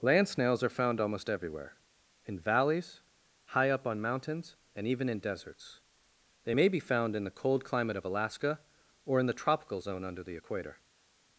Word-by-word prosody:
Land 195 +3 +7
snails 125 - +2
are 125 - +4
found 120 -2 +1
almost 105 -2 -1
everywhere, 85 -5 -5 0.5
in 95 - -8
valleys, 150 - +2 0.5
high 130 +1 +4
up 135 -1 +1
on 110 -3 -2
mountains, 155 +8 -3 0.2
and 105 +2 -5
even 130 +1 0
in 115 -4 -1
deserts. - - -8 0.6
They 115 - 0
may 145 +10 +7
be 185 -3 0
found 115 -6 +1
in 105 - -2
the 95 - -6
cold 135 0 +1
climate 120 -5 0
of 95 - -6
Alaska 110 +10 -1 0.4
or 135 -2 +2
in 130 - +4
the 120 - +2
tropical 155 -5 0
zone 95 0 -6
under 90 -1 -8
the 90 -1 -10
equator. 80 - -8
120 Hz, 180 wpm, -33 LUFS, 105-135 Hz, 0.6 s, Land